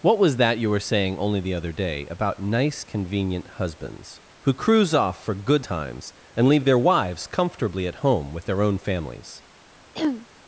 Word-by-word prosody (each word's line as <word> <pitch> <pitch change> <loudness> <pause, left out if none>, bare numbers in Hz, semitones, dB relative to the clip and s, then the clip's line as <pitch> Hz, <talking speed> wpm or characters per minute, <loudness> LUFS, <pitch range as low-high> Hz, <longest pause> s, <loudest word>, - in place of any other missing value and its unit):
"What 225 - +5
was 175 -11 +4
that 120 -2 +4
you 110 -2 0
were 105 - +2
saying 100 -2 0
only 100 +1 0
the 95 0 -4
other 85 -1 -5
day 75 -4 -4
about - - -3
nice 120 +9 0
convenient 95 -2 -4 0.2
husbands, 85 -4 -9 0.3
who 135 - +4
cruise 205 - +4
off 95 -10 +1
for 110 - -3
'good 135 +9 +1
times,' 75 - -8 0.2
and 120 +2 +6
leave 145 -1 +5
their 130 -2 +5
wives 90 -7 +2
comfortably 110 - -2
at 90 - -5
home 105 - 0
with 85 +1 -10
their 100 0 -1
own 105 -2 +2
families? 90 -5 -7
100 Hz, 180 wpm, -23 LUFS, 90-130 Hz, 0.3 s, and